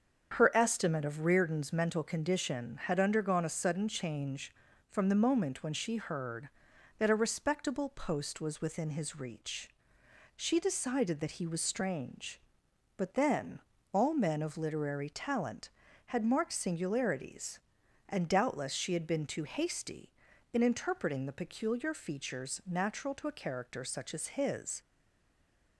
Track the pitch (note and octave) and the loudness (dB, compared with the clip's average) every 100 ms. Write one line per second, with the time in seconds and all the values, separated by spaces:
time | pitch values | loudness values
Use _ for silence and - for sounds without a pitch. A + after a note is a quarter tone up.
0 | _ _ _ - A#3 A3 A#3 - F3+ D#3+ | _ _ _ 6 6 8 4 4 2 2
1 | D3 D3+ D#3+ F#3 E3 D#3 C#3+ E3 E3+ E3 | 0 0 4 6 4 0 0 0 2 0
2 | D3 E3 D#3 F#3 - B2+ A#2+ A3+ - F#3 | -2 -2 2 0 0 -2 -4 -6 0 4
3 | G3 A3 G3 F3+ D#3+ - F#3 E3+ G#3+ - | 4 4 2 2 2 0 0 0 -2 -2
4 | F3 D3 C#3 C3+ - _ - - _ - | -4 -2 -4 -6 -10 _ -20 -20 _ 0
5 | F#3+ G3+ G#3 C4+ D3 C3 D#3+ D3+ - A3+ | 4 6 4 4 0 -2 -4 -4 -4 -4
6 | - D3 B2+ A#2 D3 _ - - - _ | -4 -6 -4 -8 -12 _ -20 -20 -20 _
7 | G#3+ G#3+ A3 - - D4 - B3 C#4 - | 2 4 2 0 -2 0 -2 -2 -4 -4
8 | - D3 C#3+ - D#3 D3+ D#3+ - D#3 D3 | -2 -2 -2 -6 -6 -4 -6 -4 -4 -4
9 | D3 D3+ B2+ A2 - - - _ _ _ | -6 -8 -10 -10 -10 -10 -10 _ _ _
10 | _ - - - - E4+ F#4+ - B3+ C4+ | _ -20 -20 -8 0 2 2 0 0 2
11 | F#3+ D3 D3+ - E3+ D#3+ - - F#3+ F3 | 2 2 -2 -4 -4 -2 -2 0 -2 -2
12 | B2 - - - _ _ _ _ _ - | -4 -10 -12 -14 _ _ _ _ _ -4
13 | F3+ - D4 E3 F2 - _ _ _ F#3+ | -2 2 4 4 -2 -12 _ _ _ 2
14 | C4 D#4+ F3+ D3+ D#3 D3+ D#3 D#3 D3 C#3+ | 4 4 2 2 -2 -2 -2 0 -2 -2
15 | C#3+ - - C4 C3+ - - _ - - | -4 -6 -2 0 -2 -6 -14 _ -20 -20
16 | - B3 A3 C4+ E4+ - G3 E3+ F3+ A3+ | -4 0 4 2 2 -2 -2 0 0 2
17 | A#3+ C3+ - - - - _ _ _ _ | 2 0 -4 -12 -12 -12 _ _ _ _
18 | - G3 E3 F#3+ - C#3+ C#3 - - F3 | -4 -2 4 4 4 -2 -4 -4 0 -2
19 | D#3+ D#3+ D3 - D3+ - F4 - - - | 0 0 0 -6 -6 -2 -2 -4 -8 -10
20 | - _ - - _ A#3+ A#3+ A#3+ - F#4 | -16 _ -20 -20 _ 2 2 2 -2 -2
21 | E3 C3+ C3+ - F3 - A3 A#3+ D4+ D#4 | -2 -2 -4 -6 -10 -4 -2 -2 -2 -6
22 | - C#3+ - B2+ C3 - F#3 F3 G3+ - | -6 -6 -6 -8 -8 -8 -2 0 0 -2
23 | C#4 C#4 D4+ - D#3+ B2+ A#2+ B2+ C3 - | -6 -4 -6 -6 -6 -6 -6 -8 -6 -8
24 | - D#3+ - - C4+ C3 - - _ _ | -8 -8 -6 -2 -2 -2 -6 -12 _ _
25 | _ _ _ _ _ _ _ | _ _ _ _ _ _ _